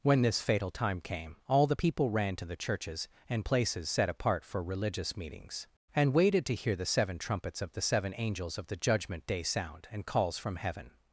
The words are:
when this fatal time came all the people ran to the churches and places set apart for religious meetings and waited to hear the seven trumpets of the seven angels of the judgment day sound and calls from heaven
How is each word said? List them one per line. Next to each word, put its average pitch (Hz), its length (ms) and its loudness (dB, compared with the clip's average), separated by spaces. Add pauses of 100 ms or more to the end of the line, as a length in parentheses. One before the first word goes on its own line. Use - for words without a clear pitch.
when 139 200 6
this 117 180 4
fatal 101 300 2
time 98 280 -2
came 82 360 -8 (120)
all 139 200 6
the 143 80 2
people 156 360 2
ran 101 280 2
to - 80 -8
the 85 100 -6
churches - 540 -4 (200)
and 113 200 -2
places 113 420 0
set 98 220 2
apart 90 340 0
for - 180 -4
religious 95 540 -4
meetings - 520 -10 (260)
and 147 180 4
waited 180 340 4
to 120 100 0
hear 101 200 -2
the 90 80 -6
seven 92 360 0
trumpets 95 420 -4
of 95 120 -8
the - 80 -4
seven 98 360 0
angels 98 400 -4
of 92 80 -8
the 101 100 -6
judgment 101 520 0
day 90 160 -2
sound 82 480 -6
and 104 120 -6
calls 95 320 0
from 98 200 -6
heaven - 380 -6 (200)